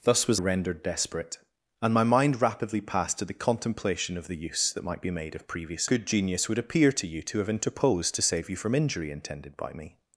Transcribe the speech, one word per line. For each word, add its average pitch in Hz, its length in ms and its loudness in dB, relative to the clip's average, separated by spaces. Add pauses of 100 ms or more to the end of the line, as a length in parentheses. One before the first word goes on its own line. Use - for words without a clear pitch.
"Thus - 240 4
was 107 140 4
rendered 92 460 2
desperate, - 560 -4 (440)
and 113 120 2
my 113 100 6
mind 123 380 4
rapidly 110 400 0
passed - 380 -2
to 101 60 -4
the 92 80 -8
contemplation 104 840 -2
of 87 100 -8
the 92 80 -6
use 80 380 -2
that - 100 -6
might 85 180 -6
be 92 100 -2
made 80 240 -6
of - 120 -12
previous 82 420 -6
good 120 200 2
genius 95 440 0
would 110 100 0
appear 143 320 4
to 101 160 -4
you 80 160 -6
to - 160 -4
have 101 100 -2
interposed 107 640 0
to - 60 -2
save - 280 -2
you 92 80 -4
from 113 180 -2
injury 120 360 0
intended 71 440 -10
by - 160 -8
me. 78 260 -14 (200)